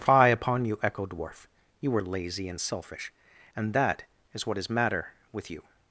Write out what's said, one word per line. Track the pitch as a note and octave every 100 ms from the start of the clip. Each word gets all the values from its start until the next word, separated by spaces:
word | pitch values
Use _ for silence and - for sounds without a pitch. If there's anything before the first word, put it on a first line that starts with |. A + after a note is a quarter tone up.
Fie | - C3+ B2+
upon | A2+ - B2
you, | A#2 G#2+
Echo | G#2 -
dwarf! | F#2+ F2 D#2 - - _ _ _
You | C#3+
are | A2+
lazy | F#2 F#2+ F2 F#2 F#2
and | F2
selfish; | - F#2+ - - - _ _ - -
and | - A2
that | A#2+ B2+ D#2+ - _ _
is | - -
what | G2+
is | F2+
matter | A2+ A#2 F#2 - _ _
with | G#2+ -
you. | D#2+ _ _ _